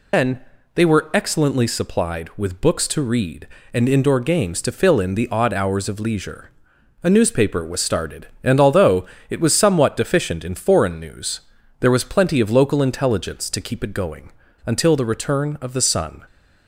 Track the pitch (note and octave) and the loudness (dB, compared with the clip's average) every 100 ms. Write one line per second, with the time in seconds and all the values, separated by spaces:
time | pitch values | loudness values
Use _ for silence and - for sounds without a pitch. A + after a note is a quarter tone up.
0 | _ F#3+ B2+ B2+ - _ _ - E3+ D#3 | _ 0 0 -4 -12 _ _ 0 4 4
1 | - G3+ - - C#3+ C3 A#2 - F#2 - | 2 -4 -2 0 0 2 -2 -2 -4 -2
2 | E2+ E2 E2+ - G2 F2+ D#3 F3 - - | -4 -6 -10 -6 -6 0 0 0 -4 -4
3 | B2+ A#2+ F2 - - - - B2 B2 C#3 | -2 -2 -2 -10 -20 -20 -6 -2 2 2
4 | C#3 C3 A#2+ E3+ F#2 F2 - - F#3+ C3+ | 2 0 0 -2 -2 -4 -8 0 2 4
5 | F#2 F#2+ A#2 A2 A#2+ F#2+ G2 G2 G2 G2+ | 0 -2 -2 0 0 0 -2 -2 -4 -6
6 | A2 G#2+ D#2+ - - _ _ _ _ _ | -4 -4 -8 -14 -20 _ _ _ _ _
7 | F3 G#3 A3+ - G2+ F#2 E2 F2 - F#2+ | 2 4 4 2 0 0 -6 -6 -4 -4
8 | D#2+ D#2 - - B2 C3+ C#3 D#3+ D#3+ F#2 | -4 -12 -20 -4 2 6 6 6 4 2
9 | - - - A2+ D#3 - G#3 F3+ B2 - | -2 -20 -10 -2 0 2 4 4 2 0
10 | A2 F3 - E2 E2+ F2+ - F#3+ G2+ E2 | 0 -2 -2 -8 -8 -4 2 2 2 -2
11 | D#2+ A#1 - - _ _ _ _ B2+ B2 | -14 -12 -10 -10 _ _ _ _ 2 2
12 | - - F#3 C#3 G2+ A#2+ C#3 D3 C3+ - | 2 0 2 2 2 4 4 2 -2 0
13 | C3+ G2+ E2+ C#2+ - - - A#2 G#2 G2+ | -2 0 -4 -10 -8 -8 -8 -8 -6 -6
14 | F2 D2 D2+ _ _ _ - A#2 E3 D3 | -8 -10 -18 _ _ _ -6 0 2 2
15 | A2+ G#2+ - C#3+ D3 D3+ B2+ B2+ - G2 | 0 -4 -4 -4 -4 -8 -8 -4 -2 -2
16 | D#2 C2+ - _ _ _ | -6 -12 -20 _ _ _